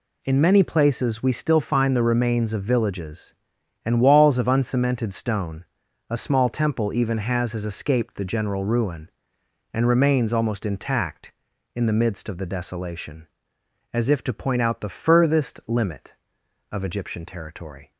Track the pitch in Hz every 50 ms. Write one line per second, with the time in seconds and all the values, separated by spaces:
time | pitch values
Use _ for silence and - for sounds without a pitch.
0 | _ _ _ _ _ 135 135 135 151 175 202 202 190 - - 160 147 147 131 -
1 | 131 120 110 110 - 127 123 - - - 160 160 147 - 151 135 135 135 131 123
2 | 117 117 117 120 123 120 120 120 117 107 110 104 98 107 123 123 110 104 92 92
3 | 82 76 78 - - - _ _ _ _ _ _ _ _ _ _ _ 113 120 117
4 | 120 135 143 151 151 151 131 123 107 120 131 139 131 - - 123 123 123 123 -
5 | 117 104 95 - - 120 110 101 90 82 80 80 - _ _ _ _ _ _ _
6 | _ _ 113 113 - - 143 135 127 123 - - 156 151 143 - 107 104 78 120
7 | 120 107 113 107 101 120 123 123 123 113 107 110 104 107 98 - - - 131 123
8 | 117 _ _ - 98 90 - 110 107 104 101 98 98 101 117 120 113 92 85 80
9 | 80 - _ _ _ _ _ _ _ _ _ _ _ _ - 113 120 120 123 123
10 | 135 143 139 131 117 107 117 113 113 110 104 - - 107 101 95 - - 139 123
11 | 92 80 - _ - - _ _ _ _ _ _ _ _ _ 123 120 110 107 110
12 | 117 117 104 - - - 92 85 95 87 98 90 87 - 92 87 90 87 85 -
13 | - - 76 80 80 _ _ _ _ _ _ _ _ _ _ _ _ _ - 117
14 | 113 123 147 139 _ - 113 - - 139 127 123 120 117 113 _ - 98 - -
15 | - - 165 170 170 151 156 160 139 - - - _ - 117 120 113 92 76 -
16 | _ - _ _ _ _ _ _ _ _ _ _ _ _ 107 101 98 92 87 101
17 | 90 - - 90 82 - - 90 80 78 - - 85 78 71 69 71 _ _